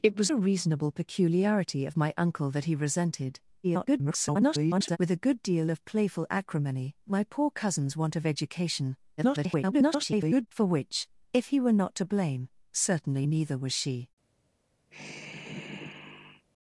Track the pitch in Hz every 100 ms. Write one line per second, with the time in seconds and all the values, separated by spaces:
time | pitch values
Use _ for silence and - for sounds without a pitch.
0 | 214 202 202 277 190 190 165 147 151 -
1 | 170 - 170 175 202 208 170 139 135 156
2 | 151 - 175 - 139 139 151 147 147 175
3 | 170 - 131 - _ - 185 170 - 277
4 | 143 - - 147 262 147 156 180 - 170
5 | 180 175 262 254 - 170 160 160 - 220
6 | 208 - 160 190 - 156 143 131 131 -
7 | - 196 214 - 294 - 208 160 139 156
8 | 160 160 156 147 151 - 170 - 131 131
9 | - - 233 277 156 151 190 269 277 294
10 | - 214 156 254 226 - 202 160 117 -
11 | - - - 240 - 277 247 208 185 -
12 | 180 202 170 131 127 - _ - - 165
13 | - 135 139 156 151 131 131 - 143 123
14 | 123 _ _ _ _ _ _ _ _ -
15 | - - - - - - - - - -
16 | - - - - _ _